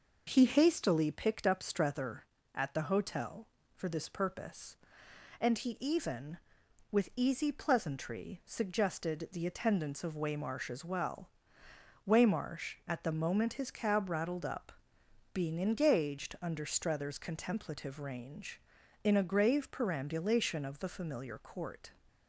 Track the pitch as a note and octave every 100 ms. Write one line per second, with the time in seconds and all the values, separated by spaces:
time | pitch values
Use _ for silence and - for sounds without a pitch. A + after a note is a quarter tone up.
0 | _ _ - - B3+ - E4 - - D#3+
1 | D3+ - A3 - G3 F#3+ - - D3 C#3+
2 | B2+ A2 _ _ _ - C#3 D#3+ D3 G3
3 | G3+ D3+ A#2 - - _ _ _ F3+ D#3+
4 | - - F#3+ - - - - - _ -
5 | - - - - A#3+ A3+ B3 A3 C#4 E4
6 | E3 A#2+ C#3+ F3 _ _ _ - - G#3
7 | - - B3+ B3+ D4 - - B3+ - C3+
8 | - A2 - F3+ - - G3 F3+ G3 -
9 | E3+ D#3 - F3 F3 - A3+ G3+ D3+ C#3+
10 | E3+ D3+ D3+ D3 C#3 C3 - B2 E3+ F#3
11 | D#3 - F3+ _ _ - - - - -
12 | - A3+ A#3 D#3+ C3+ D#3+ - - - E3
13 | E3 D#3 D#3+ G3+ A3+ - C4 - G#3+ G#3
14 | F#3+ D#3+ E3 F3+ C#3+ - - - _ _
15 | _ - _ F#3 E3 E3 G3 A3+ D4+ G3
16 | D3 C#3 - - E3+ D#3 D3 - F3 D3
17 | C#3+ - - D#3+ - F3+ - - C#3 C#3+
18 | C#3+ B2 A#2+ D3+ - - _ _ _ _
19 | G#3 G3+ F3+ G3 G#3+ C#4+ - - G#3+ D3+
20 | C#3+ D#3+ F#3 A#3 - D#3 C#3 C#3+ F#3 -
21 | E3 B2 C3 A2 - - D3+ - - _
22 | _ _